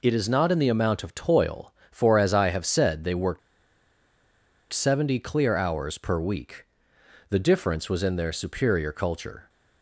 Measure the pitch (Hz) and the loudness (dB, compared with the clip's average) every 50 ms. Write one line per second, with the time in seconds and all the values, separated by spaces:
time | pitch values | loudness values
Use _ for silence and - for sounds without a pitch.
0 | - 123 113 117 95 107 127 135 160 175 180 165 143 127 113 110 113 110 107 - | 2 2 2 2 0 0 2 2 2 2 2 2 2 2 2 2 2 2 0 0
1 | - - _ - - - 170 139 82 78 78 - - - _ _ - _ _ - | -4 -10 _ -6 0 4 4 4 4 2 -4 -8 -14 -18 _ _ -20 _ _ 2
2 | 123 113 110 107 101 92 101 101 98 90 87 95 87 - - 160 143 92 78 78 | 4 6 6 6 4 4 4 2 2 2 0 -2 -2 -2 0 2 2 2 0 -2
3 | 78 87 90 87 92 92 85 - _ _ _ _ _ _ _ _ _ _ _ _ | -4 -4 -2 0 -2 -2 -4 -4 _ _ _ _ _ _ _ _ _ _ _ _
4 | _ _ _ _ _ _ _ _ _ _ _ _ _ _ - - - 139 139 139 | _ _ _ _ _ _ _ _ _ _ _ _ _ _ -6 -2 0 0 2 2
5 | 151 143 131 120 - - - 151 143 120 101 90 95 87 80 76 71 76 - - | 0 0 -2 -2 -4 -4 -2 0 0 2 2 0 0 -2 -2 -4 -6 -8 -10 -8
6 | - - 92 82 82 95 104 80 - - - - - _ _ _ _ _ _ _ | -4 -2 -2 -2 0 -2 -4 -4 -6 -12 -18 -20 -20 _ _ _ _ _ _ _
7 | _ _ - - _ _ 101 95 95 165 185 185 - 95 82 78 - - 98 85 | _ _ -20 -20 _ _ -2 0 2 2 2 2 2 -4 -2 -2 -2 -4 -4 -2
8 | 98 95 92 87 85 82 80 - - 85 - - 135 120 101 85 76 76 - - | -2 -2 -2 -2 -4 -4 -4 -6 -8 -10 -6 -2 0 0 0 0 -2 -4 -4 -4
9 | 98 87 82 - - - - - - _ _ _ _ _ _ _ | -4 -4 -4 -6 -10 -14 -14 -14 -20 _ _ _ _ _ _ _